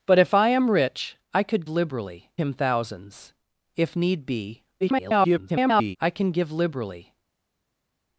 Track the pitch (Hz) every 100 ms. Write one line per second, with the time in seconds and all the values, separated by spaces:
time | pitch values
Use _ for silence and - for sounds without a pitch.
0 | - 185 180 202 226 254 254 190 131 -
1 | - - _ 185 208 214 151 160 170 127
2 | 98 87 _ - 143 131 131 120 113 95
3 | 101 - - _ _ _ _ - 165 175
4 | 175 180 135 120 101 113 _ _ 190 262
5 | 196 214 180 175 95 180 262 - 104 92
6 | 170 - 196 165 160 156 175 139 104 87
7 | 90 _ _ _ _ _ _ _ _ _
8 | _